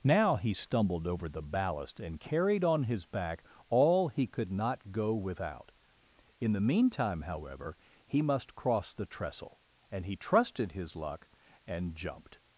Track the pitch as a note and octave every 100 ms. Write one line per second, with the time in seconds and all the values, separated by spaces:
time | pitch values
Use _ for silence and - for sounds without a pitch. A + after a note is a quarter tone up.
0 | C3+ F3+ G#3+ B2+ G#2+ F#2+ - A#2+ G2+ F2
1 | E2+ F2 E2 D#2 D2 F#2+ F#2+ D2 D2 -
2 | F2 D#2 - D#3 F#3+ G#3 F3 D#3 A#2+ A2+
3 | - G#2 E2+ E2 - - - A#2 D3+ F3+
4 | E3+ B2+ B2 - G2+ G2 A2+ B2+ G2+ G2+
5 | G#2+ A2 F#2+ F2 E2 D2+ - _ _ _
6 | _ - _ _ A2+ G2+ A#2+ F#3 B3+ -
7 | A2+ E2+ D#2 D#2 C#2+ C#2 D#2+ - - -
8 | _ C#3 D3+ C3+ - - C3 A2+ - -
9 | G2 - E2+ - - - _ _ _ G2
10 | F2+ F#2+ - G#3+ A#3+ - G#2 D#2 E2 E2+
11 | D#2 D2 - - - - - F2 F2+ E2
12 | F2+ - - - _